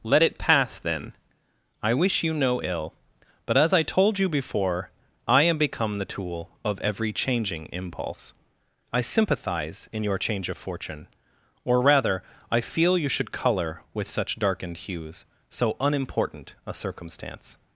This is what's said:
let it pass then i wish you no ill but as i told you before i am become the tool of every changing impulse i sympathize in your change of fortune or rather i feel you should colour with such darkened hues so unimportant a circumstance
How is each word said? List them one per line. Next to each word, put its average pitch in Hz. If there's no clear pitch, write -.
let 139
it -
pass 143
then 80
i 110
wish 170
you 160
no 131
ill 80
but 117
as 160
i 165
told 196
you 190
before 98
i 131
am 165
become 110
the 98
tool 87
of 104
every 107
changing 98
impulse -
i 123
sympathize 90
in 110
your 101
change 98
of 92
fortune 80
or 123
rather 123
i -
feel 175
you 147
should -
colour 90
with 104
such -
darkened 95
hues 82
so 113
unimportant 127
a 95
circumstance -